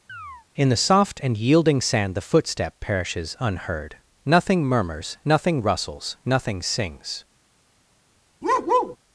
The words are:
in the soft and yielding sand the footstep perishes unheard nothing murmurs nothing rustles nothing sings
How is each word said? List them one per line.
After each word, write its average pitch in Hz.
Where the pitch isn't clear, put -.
in 139
the 123
soft -
and 120
yielding 143
sand 101
the 98
footstep -
perishes 90
unheard 85
nothing 170
murmurs 90
nothing 156
rustles 90
nothing 123
sings -